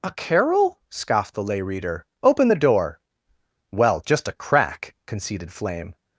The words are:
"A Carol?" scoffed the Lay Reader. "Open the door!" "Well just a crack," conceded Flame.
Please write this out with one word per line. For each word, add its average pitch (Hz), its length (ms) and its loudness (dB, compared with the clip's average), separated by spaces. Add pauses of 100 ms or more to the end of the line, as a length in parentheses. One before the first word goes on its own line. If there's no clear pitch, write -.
"A 185 60 -6
Carol?" 339 800 0
scoffed - 440 -2
the 104 100 -6
Lay 101 180 -4
Reader. 95 440 -6 (180)
"Open 269 280 4
the 220 60 4
door!" 113 460 0 (680)
"Well 104 300 2
just - 260 0
a - 60 -8
crack," - 600 0 (140)
conceded 92 460 -8
Flame. 87 420 -8 (240)